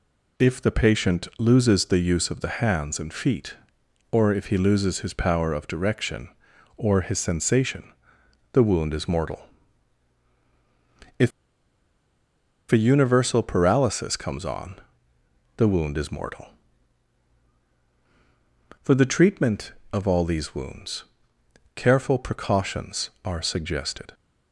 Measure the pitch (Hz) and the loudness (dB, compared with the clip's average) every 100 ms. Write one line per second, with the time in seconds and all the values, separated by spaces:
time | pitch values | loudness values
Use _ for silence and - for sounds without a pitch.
0 | _ _ _ _ 127 127 110 - 113 107 | _ _ _ _ 2 2 -2 4 4 4
1 | - 87 - - 113 127 120 95 - 92 | 0 -2 -4 -2 4 6 6 2 4 0
2 | 87 87 - 69 - - 117 85 73 - | 2 0 -2 -6 -8 -2 0 0 -4 -8
3 | 80 - 143 90 - - _ _ _ _ | -10 -4 -2 -2 -8 -18 _ _ _ _
4 | _ 117 104 101 - 95 95 104 98 87 | _ 2 2 2 0 2 2 2 0 -4
5 | 92 - 95 85 82 73 - 80 98 107 | -8 -4 0 0 0 -4 -6 -4 -4 -4
6 | - - - _ _ _ _ - 110 98 | -8 -10 -14 _ _ _ _ -4 2 2
7 | - 98 - 82 - 127 131 85 - _ | 0 -4 -2 -2 0 0 0 -6 -16 _
8 | _ _ _ _ _ 135 110 87 78 78 | _ _ _ _ _ 2 4 2 0 -4
9 | - 85 76 78 - _ _ _ _ _ | -2 -2 -2 -8 -14 _ _ _ _ _
10 | _ _ _ _ _ _ _ _ _ _ | _ _ _ _ _ _ _ _ _ _
11 | - _ 123 _ _ _ _ _ _ _ | -20 _ -2 _ _ _ _ _ _ _
12 | _ _ _ _ _ _ - 117 110 143 | _ _ _ _ _ _ 0 2 4 4
13 | 127 123 123 120 - 95 87 123 131 - | 4 2 2 0 0 2 4 4 0 -4
14 | - - - 67 78 52 - 98 _ _ | -8 -8 -8 -8 -8 -10 -12 -18 _ _
15 | _ _ _ _ _ - 110 92 78 73 | _ _ _ _ _ 0 2 2 0 -4
16 | 71 76 - - - _ _ _ _ _ | -6 -8 -10 -12 -20 _ _ _ _ _
17 | _ _ _ _ _ _ _ _ _ _ | _ _ _ _ _ _ _ _ _ _
18 | _ _ _ _ _ _ _ - - 135 | _ _ _ _ _ _ _ -12 0 4
19 | 131 - 185 - 127 101 - - - 101 | 4 4 2 4 -2 -2 -8 -20 -8 -4
20 | 95 90 85 80 73 - 65 - - - | 0 0 0 -2 -4 -10 -12 -14 -14 -14
21 | - _ _ _ _ _ _ - 123 131 | -14 _ _ _ _ _ _ -2 2 2
22 | - 131 - - - 98 95 - 90 - | 2 -2 -2 -10 -2 0 0 -8 -10 -10
23 | - _ - 85 - 92 80 76 - - | -10 _ -8 -6 -6 -6 -6 -6 -6 -12
24 | - _ _ _ _ | -16 _ _ _ _